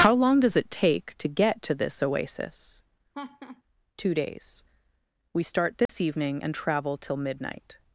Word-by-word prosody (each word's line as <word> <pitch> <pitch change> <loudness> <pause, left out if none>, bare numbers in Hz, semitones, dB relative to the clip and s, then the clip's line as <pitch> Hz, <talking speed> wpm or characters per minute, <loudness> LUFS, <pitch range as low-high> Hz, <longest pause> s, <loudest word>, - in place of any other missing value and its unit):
How 215 +3 +10
long 255 +2 +6
does 245 -6 +4
it - - +2
take 170 -7 +1
to - - -1
get 210 +9 +2
to - - 0
this - - -4
oasis?"" - - -4 1.2
Two 190 -3 0
days. 150 -3 -5 0.7
We 170 - +1
start 175 +6 -1
this 240 -2 +1
evening 150 -4 -1
and 155 - -3
travel 145 -3 -1
till 140 - -5
midnight. 135 -1 -7
165 Hz, 150 wpm, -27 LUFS, 145-215 Hz, 1.2 s, How